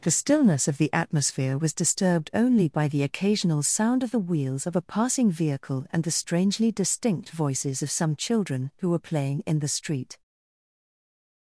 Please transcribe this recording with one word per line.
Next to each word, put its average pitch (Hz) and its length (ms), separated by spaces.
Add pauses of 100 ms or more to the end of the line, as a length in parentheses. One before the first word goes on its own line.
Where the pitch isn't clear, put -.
The 175 60
stillness 233 580
of 147 120
the 156 120
atmosphere 139 680
was 160 140
disturbed 175 600
only 220 360
by 151 180
the 143 160
occasional 175 580
sound 233 400
of 247 120
the 247 80
wheels 147 480
of 175 80
a 175 60
passing 233 500
vehicle 143 600
and 165 120
the 165 80
strangely 196 600
distinct 196 600
voices 143 500
of 147 80
some 156 260
children 143 640
who 180 140
were 170 80
playing 139 480
in 156 120
the 147 80
street. - 520 (1300)